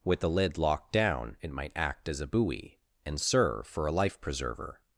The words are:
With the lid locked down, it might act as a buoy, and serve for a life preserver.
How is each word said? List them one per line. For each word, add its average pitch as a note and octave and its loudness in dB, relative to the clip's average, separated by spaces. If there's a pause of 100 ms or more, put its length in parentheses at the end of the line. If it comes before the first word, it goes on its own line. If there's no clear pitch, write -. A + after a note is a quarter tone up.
With F2+ 2
the F2 2
lid F2+ 2
locked D2+ 0
down, D2+ 0
it D#2+ -8
might C#2 -8
act D2+ -4
as D2 -4
a C#2+ -4
buoy, F2+ -2 (260)
and D2+ -4
serve D2 2
for D#2 -2
a D2+ 2
life F#2+ 0
preserver. C2 -6 (160)